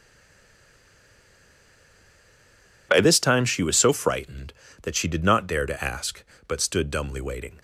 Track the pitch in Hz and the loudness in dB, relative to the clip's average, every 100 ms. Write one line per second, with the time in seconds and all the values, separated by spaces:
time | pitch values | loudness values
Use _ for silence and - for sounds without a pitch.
0 | _ _ _ _ _ _ _ _ _ _ | _ _ _ _ _ _ _ _ _ _
1 | _ _ _ _ _ _ _ _ _ _ | _ _ _ _ _ _ _ _ _ _
2 | _ _ _ _ _ _ _ _ _ 82 | _ _ _ _ _ _ _ _ _ 4
3 | 139 165 143 127 123 - 82 - 117 143 | 6 4 2 2 0 0 0 4 4 4
4 | - 65 67 67 69 - - - - - | 0 -2 -8 -14 -14 -18 -20 -10 -6 -4
5 | 87 82 90 107 92 78 69 71 69 60 | -2 0 2 2 2 -4 -2 -4 -6 -6
6 | - - _ - - 76 - 92 73 78 | -10 -12 _ -20 -8 -4 -2 -2 -2 -4
7 | 71 67 65 64 - - | -6 -8 -8 -10 -12 -14